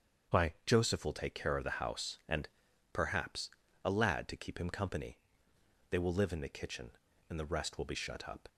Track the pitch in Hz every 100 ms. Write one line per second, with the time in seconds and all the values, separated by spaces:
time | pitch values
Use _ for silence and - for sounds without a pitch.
0 | _ _ _ 95 82 - - 117 117 95
1 | 78 - 71 - 78 69 64 - 62 -
2 | - - - 78 71 _ _ _ _ -
3 | 80 95 - - - - _ _ - 98
4 | 110 64 - - - - 87 - 98 82
5 | 60 - _ _ _ _ _ _ _ 90
6 | 90 87 98 82 69 - - - 60 -
7 | _ _ _ 82 78 82 - - 71 71
8 | - - - - -